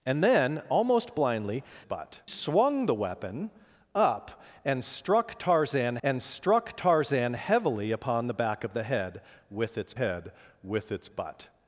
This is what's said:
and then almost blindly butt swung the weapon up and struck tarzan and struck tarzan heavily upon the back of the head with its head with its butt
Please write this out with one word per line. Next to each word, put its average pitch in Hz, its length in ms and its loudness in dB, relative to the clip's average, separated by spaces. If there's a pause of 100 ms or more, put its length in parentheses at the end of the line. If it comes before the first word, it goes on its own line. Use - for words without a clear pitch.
and 147 180 2
then 156 360 4 (100)
almost 226 460 2
blindly 117 480 0 (180)
butt - 440 -10
swung 247 600 0
the 135 80 2
weapon 107 560 -6 (440)
up 160 480 0 (220)
and 131 180 0
struck - 560 -2
tarzan 139 640 2
and 131 180 0
struck - 560 0
tarzan 143 580 2
heavily 120 580 0
upon 117 360 0
the 123 60 -4
back 107 300 -2
of 110 100 -8
the 113 100 -4
head 98 380 -4 (280)
with 107 280 -4
its - 160 -8
head 90 400 -4 (300)
with 101 300 -4
its 98 160 -8
butt - 400 -10 (200)